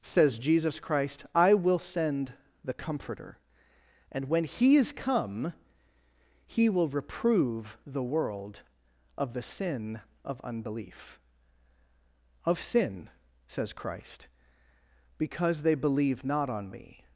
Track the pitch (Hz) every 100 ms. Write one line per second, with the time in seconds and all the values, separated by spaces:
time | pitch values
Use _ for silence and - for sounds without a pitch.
0 | - 180 147 113 135 160 156 - - 151
1 | 139 - - 170 180 208 180 180 - 175
2 | 156 139 131 - _ _ 143 - - 151
3 | - 107 95 - _ _ _ _ _ _
4 | _ 135 135 165 160 - 262 294 233 -
5 | 254 247 107 101 156 - _ _ _ _
6 | _ _ _ _ _ - 226 185 160 143
7 | - - 233 220 131 113 107 - - 135
8 | 123 151 127 101 101 101 - _ _ _
9 | _ - 131 123 - - 190 131 107 110
10 | - _ - 127 120 113 110 113 92 -
11 | - - _ _ _ _ _ _ _ _
12 | _ _ _ _ - 175 - 240 147 95
13 | - _ _ _ - - 110 - 110 90
14 | - - - _ _ _ _ _ _ _
15 | _ _ 160 - 170 160 151 151 147 139
16 | 143 127 131 147 135 110 98 - - -
17 | -